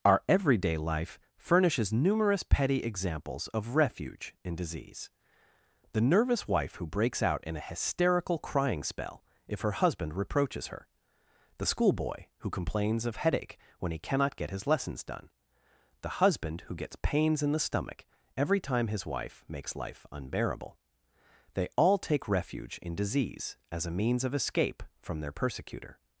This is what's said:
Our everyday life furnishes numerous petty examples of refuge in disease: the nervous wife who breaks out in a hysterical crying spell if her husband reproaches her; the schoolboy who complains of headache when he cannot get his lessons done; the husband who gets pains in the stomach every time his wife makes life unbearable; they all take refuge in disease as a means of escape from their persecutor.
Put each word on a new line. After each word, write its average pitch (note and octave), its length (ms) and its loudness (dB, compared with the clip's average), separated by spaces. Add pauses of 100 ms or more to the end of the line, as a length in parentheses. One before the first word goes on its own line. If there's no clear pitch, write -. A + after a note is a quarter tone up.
Our G2 240 6
everyday B2 500 4
life D#2+ 420 -2 (180)
furnishes E3 560 2
numerous G3+ 480 4
petty C#3 400 4
examples E2+ 680 -4
of A2 260 -4
refuge A2+ 680 0
in E2+ 120 -4
disease: D#2+ 560 -8 (800)
the A2+ 80 2
nervous A3 460 4
wife D#2 300 0
who E2 200 -4
breaks A#2 240 0
out E2 220 2
in E2 120 -4
a - 120 -8
hysterical F3+ 720 0
crying C3 440 0
spell - 400 -8 (240)
if G2+ 140 -4
her G#2 120 0
husband E2+ 440 0
reproaches - 560 -2
her; - 140 -14 (720)
the G2 80 -2
schoolboy F#2+ 600 0 (100)
who G#2 100 -4
complains G#2+ 560 0
of A#2 120 -4
headache - 420 -2 (180)
when F2 140 -2
he D#2+ 80 -4
cannot C#3 380 0
get - 120 -4
his G2 160 -6
lessons C#3 380 -2
done; - 260 -10 (720)
the - 160 -6
husband F2 440 2
who - 120 -8
gets - 320 -8
pains D#3 380 2
in C#3+ 80 2
the D3+ 140 0
stomach - 400 -4 (300)
every E3+ 240 2
time B2 280 0
his G2+ 180 -2
wife B1 420 -6
makes C#2 340 -6
life - 300 -10
unbearable; C#2+ 680 -4 (760)
they F#2+ 140 0 (100)
all F#3 220 6
take A#2+ 380 0
refuge A#1+ 440 -6
in E2+ 140 -4
disease G2+ 600 -2 (160)
as E2 140 -4
a E2+ 120 -2
means A#2+ 260 2
of B2+ 100 -2
escape - 480 -2 (180)
from D#2+ 200 -4
their D2+ 160 -6
persecutor. - 640 -6 (220)